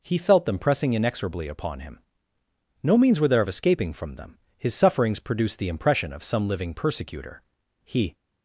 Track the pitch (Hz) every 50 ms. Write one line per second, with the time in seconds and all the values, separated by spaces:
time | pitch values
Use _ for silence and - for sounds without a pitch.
0 | _ - 180 170 - - 202 180 - 120 101 92 - 143 143 - - 131 117 110
1 | 110 120 - - - 90 80 87 80 76 73 - - 82 73 67 76 76 58 -
2 | _ _ _ _ _ _ _ _ _ _ _ _ _ _ _ _ - 139 202 240
3 | 262 262 220 151 151 139 127 117 104 95 - - - 175 180 - 104 82 78 -
4 | 85 76 65 62 - - - _ _ _ _ _ - 127 - - - 185 - -
5 | 120 110 104 - _ - 120 104 113 107 - - 98 90 82 80 - 147 143 -
6 | - 78 69 76 - - - 110 104 101 101 85 90 85 80 - - - - -
7 | - - - 71 64 64 - - _ _ _ _ _ _ _ _ _ - - 127
8 | 104 82 _ _ _ _ _ _